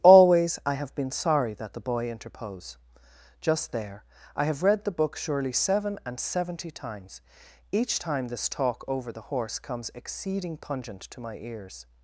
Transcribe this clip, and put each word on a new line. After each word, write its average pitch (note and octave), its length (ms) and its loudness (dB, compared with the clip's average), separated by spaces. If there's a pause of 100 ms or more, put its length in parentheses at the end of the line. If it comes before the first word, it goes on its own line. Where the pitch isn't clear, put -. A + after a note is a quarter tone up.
Always F3+ 600 10
I C#3+ 80 0
have C3+ 220 -6
been C3 160 -2
sorry C#3 420 2
that G#2+ 220 -10
the A2 80 -8
boy A#2+ 280 -2
interpose G#2+ 680 -12 (640)
just - 320 0
there. G#2 320 -8 (280)
I D3 120 0
have D3+ 180 -2
read G#3 220 2
the G3 60 0
book D#3 260 0
surely C#3 340 -2
seven G3+ 540 -2
and B2 120 -8
seventy F3 540 -6
times. G#2 480 -12 (500)
Each A3+ 300 -2
time C3+ 300 -2
this A#2+ 180 -6
talk B2+ 400 -2
over B2+ 240 -4
the G#2+ 120 -12
horse A#2+ 360 -4
comes A#2+ 340 -8
exceeding F3+ 600 -8
pungent B2 460 -8
to - 180 -16
my A2+ 160 -10
ears. G2+ 500 -12 (180)